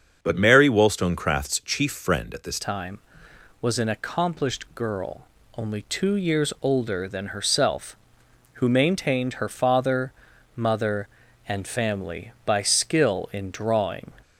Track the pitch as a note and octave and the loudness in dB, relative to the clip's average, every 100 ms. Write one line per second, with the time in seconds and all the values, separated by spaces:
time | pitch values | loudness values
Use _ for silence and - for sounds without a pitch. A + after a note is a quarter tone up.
0 | _ _ - E2+ G#2 C3 C#3+ G#2 G#2+ - | _ _ -2 4 8 8 8 6 4 4
1 | F#2 E2 - C#2+ - - - - C#3+ - | -2 0 0 -2 -2 -8 -6 -4 -4 -4
2 | - D#2 A1 - F2 - - G2+ F2+ G2+ | -2 -2 -2 -12 -10 -8 -6 -6 -8 -12
3 | _ - - - - _ A#2+ A#2 A2 G#2+ | _ -20 -20 -20 -20 _ -2 0 -2 -4
4 | - - F3 E3 C3+ - - - A#2 G2 | -4 -2 -2 -2 -4 -4 -12 -6 -6 -4
5 | F2 - - _ _ - G#2+ G#2+ - - | -8 -12 -20 _ _ -10 -6 -6 -6 -2
6 | F#3+ G3+ F3 D#3 D3 - C#3 C3+ A2+ F#2 | 0 0 0 0 0 -2 0 0 0 -4
7 | F#2+ F#2+ G2 G#2 - - B2 C#2+ - - | -4 -6 -8 -6 -2 2 2 0 -10 -20
8 | _ _ _ _ _ - B2 B2+ D3+ F#3+ | _ _ _ _ _ -2 2 4 4 2
9 | - B2+ B2+ - G#2+ - B2+ B2+ C3 B2+ | -2 -2 -4 -6 -8 0 2 2 2 -2
10 | B2+ - - - _ - A2+ A2 A2 G#2 | -4 -10 -20 -20 _ -4 -2 0 0 -2
11 | G2+ _ - _ - G2+ F#2 - A2 G2+ | -6 _ -20 _ -6 -6 -4 -2 -2 -2
12 | F2 E2+ A2 - - G#2 G2+ - - D#3+ | -6 -10 -12 -8 0 0 2 0 2 2
13 | C3 F2+ - G2+ F#2+ - A2 A2 F#2 - | 2 0 -4 -8 -8 -6 0 2 0 -4
14 | G1+ - _ | -12 -20 _